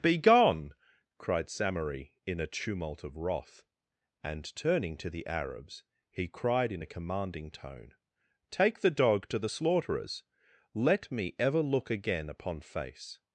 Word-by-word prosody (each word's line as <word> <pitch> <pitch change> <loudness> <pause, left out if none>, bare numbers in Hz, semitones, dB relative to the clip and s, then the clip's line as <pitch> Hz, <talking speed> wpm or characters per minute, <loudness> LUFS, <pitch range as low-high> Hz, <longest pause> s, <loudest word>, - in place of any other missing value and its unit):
"Begone!" 165 - +7 0.5
cried - - -1
Samory, 80 -9 -3
in 90 -3 -4
a 80 - -2
tumult 80 -5 -5
of 75 +1 -10
wrath. 85 +3 -5 0.6
And 75 0 -7
turning 80 -3 0
to 90 - -6
the 85 0 -9
Arabs 80 -4 -6 0.3
he 90 -1 -4
cried 120 +5 +1
in 90 -4 -6
a 80 - -8
commanding 85 -3 -6
tone: 65 -5 -15 0.6
"Take 215 +5 +3
the 190 - +6
dog 105 - +4
to - - -1
the 110 - -2
slaughterers. 165 +9 -1 0.5
Let 160 - +3
me 105 -9 -3
ever 160 +4 +4
look 135 -4 0
again 100 -8 -1
upon 80 +2 -7
face." - - -9
95 Hz, 145 wpm, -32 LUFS, 80-125 Hz, 0.6 s, Begone